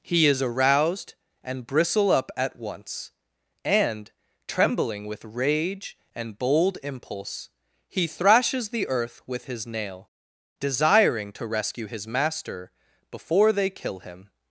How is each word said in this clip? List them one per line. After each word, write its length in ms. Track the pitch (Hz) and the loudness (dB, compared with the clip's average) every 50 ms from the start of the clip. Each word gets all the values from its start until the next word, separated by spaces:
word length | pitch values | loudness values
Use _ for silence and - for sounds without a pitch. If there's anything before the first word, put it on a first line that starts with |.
He 240 | _ - 175 170 156 | _ 0 2 4 4
is 160 | 147 139 127 | 4 4 2
aroused, 720 | 135 123 117 127 131 135 139 143 151 165 185 196 - - - _ _ _ _ _ _ | 0 -2 0 2 4 4 4 4 4 2 0 -4 -10 -16 -20 _ _ _ _ _ _
and 240 | 127 131 131 120 | -8 -8 -8 -6
bristle 440 | - 135 151 170 - - 214 202 196 | 0 2 2 2 2 2 2 4 4
up 200 | 165 135 131 - - | 4 2 2 -2 -4
at 200 | 123 131 131 - | -2 -2 -2 -4
once, 560 | 127 117 104 90 92 104 - - - - - _ _ _ _ _ _ _ _ _ _ _ | -6 -8 -8 -8 -8 -12 -12 -12 -12 -12 -16 _ _ _ _ _ _ _ _ _ _ _
and, 480 | 151 190 214 185 123 110 107 107 - _ _ _ _ _ _ _ | 0 2 2 2 0 -2 -6 -10 -16 _ _ _ _ _ _ _
trembling 580 | - - - 190 247 254 185 143 117 107 104 104 | -6 2 2 2 2 2 0 -2 -2 -2 -6 -6
with 180 | 104 107 - - | -8 -8 -8 -10
rage 720 | 110 110 120 127 143 151 151 160 185 202 196 - - - _ _ _ _ | -10 -4 0 2 2 2 0 0 -4 -6 -8 -12 -16 -16 _ _ _ _
and 220 | 117 117 113 101 | -8 -8 -8 -6
bold 400 | _ 127 127 143 156 175 196 185 - - | _ 0 2 4 4 2 2 0 -4 -8
impulse, 680 | 143 135 123 - - 107 98 98 - - - - _ _ _ _ _ _ _ _ | -8 -8 -8 -10 -10 -10 -10 -8 -10 -12 -14 -14 _ _ _ _ _ _ _ _
he 200 | _ - 190 175 | _ -2 -2 -2
thrashes 600 | 156 - - 170 196 214 247 247 - - 262 226 208 | -2 -2 0 4 6 6 6 4 2 -2 -4 -4 -4
the 180 | - 202 - | -4 -4 -2
earth 340 | - 131 123 117 113 - - _ | 0 0 -2 -2 -4 -8 -18 _
with 180 | - 123 120 - | -6 -6 -6 -4
his 220 | - 127 113 107 | -6 -8 -8 -6
nail, 420 | 117 113 113 107 98 92 92 98 _ _ _ _ _ _ _ _ _ _ _ | -6 -6 -4 -4 -6 -8 -12 -14 _ _ _ _ _ _ _ _ _ _ _
desiring 720 | 139 143 127 113 151 156 190 220 208 160 123 110 104 101 - | -2 -2 0 2 4 6 6 6 6 6 2 0 -4 -6 -8
to 120 | - 123 | -8 -4
rescue 420 | 107 110 107 104 - - 123 110 | -2 -2 -2 -2 -2 -6 -6 -6
his 200 | 104 117 104 101 | -6 -6 -8 -8
master 640 | 110 117 131 143 160 156 - - 117 101 90 90 - _ _ _ _ _ _ _ _ | -4 -2 0 0 0 -2 -4 -8 -8 -8 -8 -10 -14 _ _ _ _ _ _ _ _
before 400 | - 113 - - 165 196 208 220 | -14 -14 -4 2 4 6 6 6
they 180 | 202 196 196 185 | 4 2 0 -2
kill 300 | 190 - - 117 98 92 | -4 -4 -4 -4 -4 -4
him. 320 | - 90 87 90 95 _ _ _ _ _ | -10 -12 -14 -14 -16 _ _ _ _ _